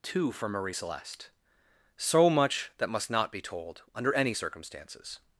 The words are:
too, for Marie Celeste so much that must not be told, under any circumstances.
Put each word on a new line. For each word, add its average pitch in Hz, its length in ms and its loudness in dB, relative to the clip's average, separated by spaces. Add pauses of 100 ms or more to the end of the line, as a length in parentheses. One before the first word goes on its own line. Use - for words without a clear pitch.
too, 165 300 0
for 107 180 -4
Marie 98 240 -4
Celeste - 580 -10 (680)
so 170 300 8
much 143 480 2
that 104 120 -2
must 110 220 -4
not 110 180 2
be 98 120 -8
told, 85 400 -10 (140)
under 120 180 0
any 131 220 2
circumstances. - 840 -10 (200)